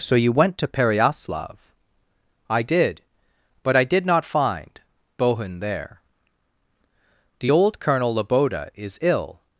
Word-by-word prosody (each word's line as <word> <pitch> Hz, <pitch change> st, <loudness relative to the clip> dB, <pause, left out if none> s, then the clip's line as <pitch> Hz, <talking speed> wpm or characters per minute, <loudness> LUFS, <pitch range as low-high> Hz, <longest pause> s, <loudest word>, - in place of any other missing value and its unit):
So 125 Hz, -, +1 dB
you 120 Hz, 0 st, +4 dB
went 165 Hz, +8 st, +3 dB
to 150 Hz, -, -2 dB
Pereyaslav?" 115 Hz, -5 st, 0 dB, 0.9 s
"I 115 Hz, +1 st, +1 dB
did, 170 Hz, +9 st, +1 dB, 0.6 s
but 130 Hz, -1 st, 0 dB
I 130 Hz, -, +7 dB
did 185 Hz, +9 st, +1 dB
not 170 Hz, -3 st, +2 dB
find. -, -, -3 dB, 0.4 s
Bohun 115 Hz, -7 st, -1 dB
there. 105 Hz, 0 st, -7 dB, 1.4 s
The 130 Hz, +3 st, +1 dB
old 190 Hz, +8 st, +4 dB
Colonel 125 Hz, -5 st, 0 dB
Loboda 125 Hz, +6 st, 0 dB
is 100 Hz, 0 st, -2 dB
ill. 175 Hz, 0 st, -1 dB
125 Hz, 125 wpm, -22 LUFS, 115-160 Hz, 1.4 s, I